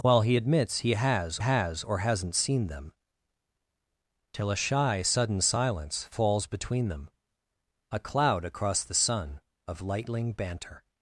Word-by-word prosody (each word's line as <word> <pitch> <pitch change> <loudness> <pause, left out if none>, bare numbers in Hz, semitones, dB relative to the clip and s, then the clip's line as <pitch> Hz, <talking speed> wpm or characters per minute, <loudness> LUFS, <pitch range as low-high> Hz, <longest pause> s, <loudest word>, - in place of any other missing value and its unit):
While 125 -2 +7
he 120 +3 +4
admits 120 -4 +2
he 120 0 +1
has 105 -9 0
has 105 -9 0
or 105 -3 -3
hasn't 95 -5 -1
seen 130 -6 +2
them... 75 -1 -12 1.4
Till 100 -1 -3
a 100 - -1
shy 135 -5 +1
sudden 110 -1 +2
silence 90 - +1
falls 105 -2 0
between 115 +3 -3
them, 75 -3 -10 0.8
A - - -3
cloud 135 -11 +1
across 95 +2 -1
the - - -12
sun 85 -12 +2 0.3
of - - -9
lightling 115 +4 -4
banter. 90 -4 -9
105 Hz, 140 wpm, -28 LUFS, 90-120 Hz, 1.4 s, While